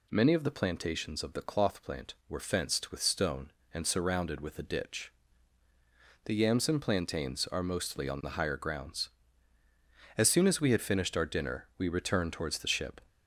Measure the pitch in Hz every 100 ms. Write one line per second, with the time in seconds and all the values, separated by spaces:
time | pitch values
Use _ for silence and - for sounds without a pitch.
0 | _ 104 127 165 147 - 95 85 82 80
1 | - 78 76 - - - 101 - - 69
2 | - - _ 107 - 98 73 - - -
3 | - - 92 67 67 _ _ 85 78 95
4 | 87 90 82 73 76 - 73 80 - -
5 | - _ _ _ _ _ _ _ _ _
6 | - _ - 107 110 120 - 151 - 98
7 | 85 82 67 - - 92 90 90 - -
8 | 67 69 71 82 78 69 78 76 71 -
9 | - _ _ _ _ _ _ _ _ -
10 | - - 117 170 190 175 143 110 - 98
11 | 90 87 82 85 69 64 - - 90 87
12 | - 95 85 - 80 - - - 73 -
13 | _ _